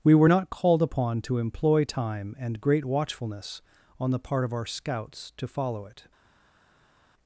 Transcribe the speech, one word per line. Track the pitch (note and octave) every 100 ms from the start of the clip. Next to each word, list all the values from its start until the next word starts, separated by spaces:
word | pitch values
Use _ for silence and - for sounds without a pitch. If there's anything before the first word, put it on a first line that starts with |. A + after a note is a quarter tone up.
We | D3+
were | D#3 D#3+
not | F#3 F#3+
called | - F3+ E3
upon | D#3+ - A#2+ A2+
to | - B2
employ | A2+ - D#3 D#3
time | C#3+ - A2+ G#2+ G2+ A2
and | A#2+ A2
great | C#3+ D3+ C3+
watchfulness | C3+ D3+ - A#2 G2+ - - _ _ _ _
on | B2+
the | B2+
part | - C3+
of | B2
our | A#2+ A2
scouts | - - A#2 G#2+ - - -
to | B2+
follow | - B2+ A2 G2
it. | - - _ _ _ _ _ _ _ _ _ _ _